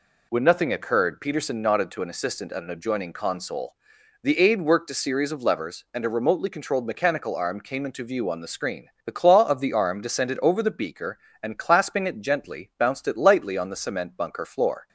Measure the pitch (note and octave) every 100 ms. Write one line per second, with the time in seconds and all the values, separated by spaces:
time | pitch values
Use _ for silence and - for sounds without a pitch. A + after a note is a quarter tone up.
0 | _ _ _ A#2 C#3+ F3 D3+ F#2 - A2+
1 | F2+ D2+ C#3+ D3 - A2+ A2 G#2 F2+ -
2 | F2 E2+ C3 - F2+ F#2 E2+ E2+ A2 G#2+
3 | F2+ D#2+ G2+ F2+ F2+ D2+ B1 _ _ _
4 | _ _ C3 D3+ F#3+ A3 D3+ D#3+ E3 C3+
5 | C#3 C3+ C#3+ D3 A2+ E2 D#2+ - _ A#2+
6 | A2+ A#2 C3 F3+ F#3+ D#3 - C3+ A2+ A2
7 | F3 D#3 A2+ E2+ F2 G2 - C3+ C#3 C3
8 | A#2+ B2+ G2 E2 E2 - C#3 D#2+ B1+ _
9 | - - F3 F#3+ D3+ C3+ C3 A2 F2+ G2
10 | A#2 - B2+ C3 D3+ F#3+ G#3+ - F2+ -
11 | E2+ G#2+ _ _ A2 A2 - E3+ - G3+
12 | F#3+ A#2+ A2 D3 F#2 D2 F#2+ _ A#2+ C3+
13 | - G#2+ E3 G3+ G2 F#2 F#2 F#2+ - F#2+
14 | F2 - E2 - E2 - A2 A#1+ -